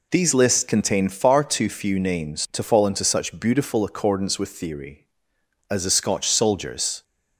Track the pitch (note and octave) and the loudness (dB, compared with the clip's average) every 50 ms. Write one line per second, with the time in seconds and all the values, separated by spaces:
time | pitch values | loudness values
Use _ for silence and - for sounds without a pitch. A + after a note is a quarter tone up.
0 | _ _ - F3 F3+ D#3 - B2+ B2+ A#2+ - - - - - G#2+ - - A2 G2 | _ _ 0 2 2 4 4 6 6 6 4 0 0 0 0 0 2 2 0 2
1 | F#2+ F#2+ - - - B2+ C3 C#3+ D3 D3 - - A2 G2+ - - - G2+ G2 F#2+ | 2 0 -2 2 4 4 4 4 2 0 -2 -2 -2 -2 -2 -4 -4 -2 -2 0
2 | F#2 F#2 F2+ E2+ D#2 D2+ D2+ - - - - - - - A#2 G#2+ G#2 G2+ F#2+ - | 0 -2 -2 -2 -4 -6 -8 -8 -8 -8 -6 -8 -2 4 4 4 4 4 0 -2
3 | F#2+ - - G2+ - - - E2 - A2+ B2 C#3+ C3+ - - A2+ G#2 F#2 - - | -2 -2 -2 -2 -4 -6 -10 -4 -2 0 0 0 0 0 -2 -2 -2 -2 -4 -2
4 | - G#2 G2 F#2+ G2 F#2+ - - G2 - - - F2+ E2 D2+ C#2+ C#2 C#2 C#2 _ | 0 0 0 0 -2 -4 -4 -4 -6 -8 -6 -10 -8 -8 -8 -10 -12 -14 -16 _
5 | _ _ _ _ _ _ _ _ _ _ _ _ _ _ G#2 G2 F2 F#2 - - | _ _ _ _ _ _ _ _ _ _ _ _ _ _ -4 -4 -2 0 -2 0
6 | - A2 F#2+ - - - - - A#2 A2 G#2 E2 D2+ C2 B1 - - - - - | 0 0 -2 -2 -2 -2 0 2 2 2 2 0 -4 -10 -6 -6 -6 -6 -6 -8
7 | _ _ _ _ _ _ _ | _ _ _ _ _ _ _